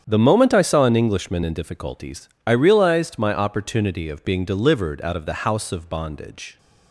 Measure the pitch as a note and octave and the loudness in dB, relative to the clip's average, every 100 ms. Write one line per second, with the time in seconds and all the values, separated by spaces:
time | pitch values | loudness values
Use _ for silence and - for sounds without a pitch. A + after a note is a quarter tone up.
0 | - G#2+ A#2 G#3 B3+ A3 E3+ D#3 B2+ A#2 | 0 4 6 6 6 4 4 2 4 4
1 | A#2 G2 - F2 E2+ D#2+ E2 E2+ C#2 B1+ | 2 -2 -2 -4 -4 -6 -10 -10 -10 -10
2 | C#2 C2+ - _ - A#2+ D#3+ G#3+ F#3 E3 | -14 -16 -20 _ 0 2 4 4 4 0
3 | D#3+ - G#2+ F#2 G2+ G#2+ - A2+ G#2 F2 | -2 -4 -2 0 -2 -4 -4 -2 -2 -4
4 | D#2+ D2+ - F#2 F#2 G2 B2+ C#3+ E2 C#2+ | -8 -8 -4 -2 -2 0 2 2 -2 -4
5 | E2 E2+ D#2 E2 A2+ G#2+ - F2+ E2 E2 | -6 -6 -8 -6 -4 -4 -4 -10 -8 -8
6 | D#2+ C#2+ - - - _ _ _ _ | -8 -10 -14 -16 -20 _ _ _ _